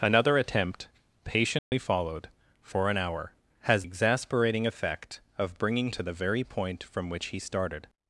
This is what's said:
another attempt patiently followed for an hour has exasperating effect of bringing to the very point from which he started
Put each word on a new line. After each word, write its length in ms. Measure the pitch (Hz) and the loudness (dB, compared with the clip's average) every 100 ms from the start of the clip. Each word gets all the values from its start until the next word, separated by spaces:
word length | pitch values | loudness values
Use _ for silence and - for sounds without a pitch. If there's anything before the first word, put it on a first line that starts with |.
another 320 | 107 113 139 143 | 6 6 6 2
attempt 480 | 123 113 90 - - _ _ _ | 2 0 0 -4 -16 _ _ _
patiently 520 | - 113 113 151 _ 127 | -2 0 2 0 _ -4
followed 520 | - 92 82 80 - _ _ _ | 0 0 0 -6 -12 _ _ _
for 260 | - 98 98 | -4 0 2
an 80 | 101 | 2
hour 360 | 90 82 78 _ _ _ | 0 -4 -8 _ _ _
has 240 | - 107 | 2 2
exasperating 840 | 87 90 110 123 - 127 117 110 113 | 2 0 2 2 0 0 2 2 -2
effect 560 | - 85 78 - - _ - | -2 -4 -4 -10 -18 _ -4
of 200 | 95 90 | -4 -2
bringing 320 | 104 120 123 | -2 0 -2
to 140 | - | -4
the 100 | 90 | -6
very 300 | 87 92 113 | -4 -2 -2
point 400 | 127 - 92 90 | -2 -4 -4 -6
from 260 | - 107 90 | -8 -6 -4
which 180 | 85 - | -6 -6
he 120 | 95 | -8
started 480 | - 98 90 87 - _ | -6 -4 -4 -6 -14 _